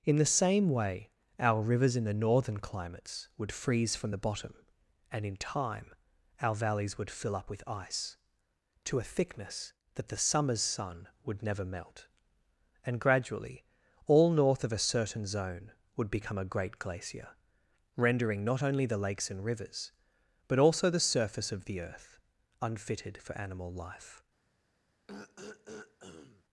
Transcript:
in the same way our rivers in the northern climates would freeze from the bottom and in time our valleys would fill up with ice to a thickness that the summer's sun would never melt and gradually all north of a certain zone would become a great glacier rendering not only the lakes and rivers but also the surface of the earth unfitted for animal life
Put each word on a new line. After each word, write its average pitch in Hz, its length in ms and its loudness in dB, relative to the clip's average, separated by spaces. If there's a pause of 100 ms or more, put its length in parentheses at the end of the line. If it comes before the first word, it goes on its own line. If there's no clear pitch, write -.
in 147 120 4
the 151 100 6
same 196 420 4
way 107 440 0 (260)
our 113 240 4
rivers 120 340 4
in 117 100 0
the 104 80 0
northern 110 440 4
climates - 720 -10 (100)
would 87 140 -4
freeze 117 440 2
from 107 180 -4
the 98 120 -4
bottom - 420 -4 (460)
and 107 140 -4
in 101 100 -4
time 110 580 -6 (480)
our 113 140 0
valleys 104 420 -2
would 104 140 -6
fill 107 240 -4
up 92 160 -6
with 101 180 -8
ice - 480 -8 (720)
to 135 140 -2
a 110 40 -2
thickness - 680 -6 (220)
that - 140 -6
the 107 80 -6
summer's 139 440 2
sun 92 480 -6 (140)
would 104 180 -4
never 101 240 -2
melt 90 420 -10 (800)
and 120 160 -2
gradually 131 640 2 (400)
all 156 240 10
north 139 340 6
of 113 80 -2
a 107 80 -2
certain 110 460 0
zone 95 480 -6 (220)
would 110 160 -2
become 104 260 -4
a 95 80 -2
great 95 320 -4
glacier - 580 -10 (600)
rendering 120 500 2
not 123 180 2
only 139 240 2
the 110 120 0
lakes 101 340 -2
and 98 140 -8
rivers - 480 -6 (560)
but 131 100 2
also 160 320 6
the 170 160 2
surface 113 460 -2
of 95 120 -8
the 95 160 -6
earth - 380 -14 (420)
unfitted 110 600 -6
for - 140 -10
animal 92 360 -8
life - 520 -12 (2250)